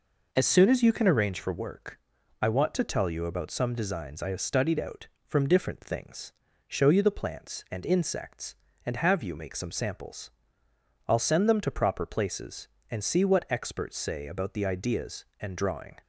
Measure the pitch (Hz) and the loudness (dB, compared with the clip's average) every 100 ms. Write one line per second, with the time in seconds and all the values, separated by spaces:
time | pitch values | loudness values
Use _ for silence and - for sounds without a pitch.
0 | _ _ _ - - - 196 254 233 - | _ _ _ 0 4 8 8 8 4 4
1 | 214 127 104 92 - 90 110 - - - | 2 4 2 -2 -4 -4 -6 -10 -16 -18
2 | _ _ _ _ 113 117 147 - - 123 | _ _ _ _ 0 2 0 -2 -2 0
3 | 95 82 85 85 78 - 123 120 101 90 | 0 0 -2 -4 -6 -4 -2 -2 -4 -4
4 | 71 71 92 92 - 131 147 165 76 - | -8 -6 -6 -4 -2 0 2 0 -4 -10
5 | - _ _ 147 139 175 - - - 78 | -20 _ _ 0 4 2 2 -10 -8 -10
6 | - - - _ _ _ _ - 139 185 | -8 -16 -18 _ _ _ _ 4 6 6
7 | 202 - 92 76 - - - 92 90 180 | 4 0 -6 -6 -14 -16 -10 -8 0 0
8 | 160 - - _ - - _ _ - 117 | 0 -6 -10 _ -16 -16 _ _ -6 0
9 | 170 190 101 78 78 - 87 - 107 90 | 0 0 -2 -8 -8 -8 -8 -4 -6 -6
10 | - - - _ _ _ _ _ _ _ | -12 -14 -18 _ _ _ _ _ _ _
11 | - 117 - 160 214 220 143 - 104 - | 0 2 4 4 4 4 0 2 0 2
12 | - - 101 - 57 - - _ _ 110 | -4 -2 -2 -4 -10 -12 -18 _ _ -6
13 | - 175 196 190 - 120 - - - - | 0 2 4 2 2 -4 -4 -6 -8 -6
14 | - 78 71 85 95 - 98 92 123 101 | -6 -6 -6 -6 -4 -2 -2 -2 -2 -2
15 | 62 - _ _ 101 90 98 73 - - | -4 -12 _ _ -10 -2 -2 -2 -10 -18